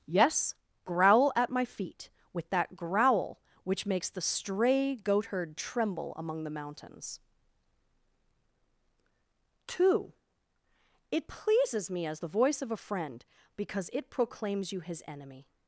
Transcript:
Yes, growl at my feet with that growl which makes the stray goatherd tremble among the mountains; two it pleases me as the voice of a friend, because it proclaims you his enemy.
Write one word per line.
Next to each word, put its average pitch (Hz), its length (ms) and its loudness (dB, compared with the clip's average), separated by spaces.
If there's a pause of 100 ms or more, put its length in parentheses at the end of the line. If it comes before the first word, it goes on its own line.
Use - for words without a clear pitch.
Yes, 208 500 2 (300)
growl 196 500 6
at 240 140 2
my 254 160 0
feet - 440 -10 (240)
with 175 160 -4
that 180 260 0
growl 196 640 2 (240)
which 190 220 -2
makes 190 240 0
the 185 120 -8
stray 254 760 0
goatherd 202 600 -2
tremble 180 600 -2
among 160 280 -6
the 156 60 -6
mountains; 147 720 -10 (2500)
two 349 460 2 (960)
it - 160 -2
pleases 427 640 0
me 175 160 -2
as 156 140 -6
the 170 80 -6
voice 240 340 2
of 233 100 -6
a 220 60 -2
friend, 151 480 -6 (320)
because 196 360 -6
it - 180 -4
proclaims 202 600 -2
you 190 80 -4
his 165 280 -10
enemy. 139 420 -14 (180)